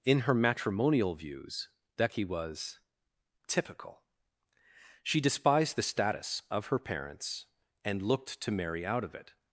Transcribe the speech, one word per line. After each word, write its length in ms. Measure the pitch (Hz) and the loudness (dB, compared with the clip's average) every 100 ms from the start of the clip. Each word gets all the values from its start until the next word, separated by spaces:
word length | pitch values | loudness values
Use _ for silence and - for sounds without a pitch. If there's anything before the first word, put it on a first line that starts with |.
In 180 | 127 135 | 4 4
her 120 | 123 | 4
matrimonial 800 | 123 120 120 - 98 139 147 95 | 4 4 2 -2 2 2 4 2
views 560 | 80 78 69 - - - _ _ - | -2 -10 -12 -10 -12 -12 _ _ 0
Becky 260 | 113 - | 0 0
was 560 | 95 87 82 78 - - _ _ _ _ _ _ - | -2 -2 -4 -8 -12 -14 _ _ _ _ _ _ -2
typical. 560 | - - - - - _ _ _ _ _ _ _ - - - | -2 -2 -14 -16 -18 _ _ _ _ _ _ _ -20 -20 -12
She 160 | - 156 | -2 2
despised 560 | 139 - 147 147 156 | 2 4 4 6 4
the 80 | - | 0
status 600 | - - 104 - - - _ | -2 0 0 0 -6 -10 _
of 180 | 101 - | -6 -2
her 120 | 131 | -4
parents 680 | - 78 71 73 - - - _ _ _ | -2 -6 -6 -10 -10 -10 -14 _ _ _
and 180 | - 98 | -4 -2
looked 380 | 101 135 - - | 0 0 0 -8
to 100 | - | -2
marry 340 | 101 82 82 | -2 -2 -4
out 180 | 90 120 | -2 -4
of 100 | 101 | -4
it. 200 | - - _ _ | -10 -16 _ _